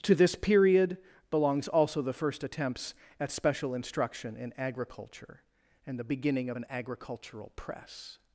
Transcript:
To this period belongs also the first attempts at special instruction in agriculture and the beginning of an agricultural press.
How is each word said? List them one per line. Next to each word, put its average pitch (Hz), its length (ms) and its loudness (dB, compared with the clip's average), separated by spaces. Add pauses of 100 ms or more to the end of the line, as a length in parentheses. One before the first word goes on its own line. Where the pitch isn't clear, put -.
To 196 120 6
this 170 200 6
period 185 600 6 (320)
belongs 143 380 2
also 156 340 2
the 127 120 -2
first 147 300 -4
attempts 135 500 -6 (260)
at 139 120 -4
special 139 420 -2
instruction 123 600 -6
in 120 220 -10
agriculture 123 840 -10 (440)
and 131 120 -8
the 120 60 -8
beginning 131 460 -2
of 120 100 -6
an 120 140 -8
agricultural 123 840 -10
press. - 640 -14 (160)